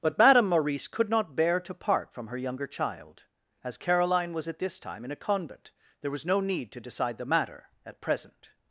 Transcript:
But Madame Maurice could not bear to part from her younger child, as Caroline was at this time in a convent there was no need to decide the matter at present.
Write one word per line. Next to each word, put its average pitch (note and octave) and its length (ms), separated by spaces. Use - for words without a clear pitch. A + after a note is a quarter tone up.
But D#3 160
Madame B3 300
Maurice D3 400
could A3 220
not G3+ 260
bear E3+ 240
to F3 140
part - 400
from A#2 140
her A#2+ 100
younger B2+ 300
child, F2 580
as B2 140
Caroline F3+ 560
was E3 140
at E3 120
this F#3 200
time G2 260
in C3 60
a D3 40
convent - 560
there C#3+ 100
was C#3+ 140
no F#3 140
need F#3 320
to A#2+ 100
decide A#2+ 360
the A#2+ 80
matter B2+ 420
at - 160
present. - 500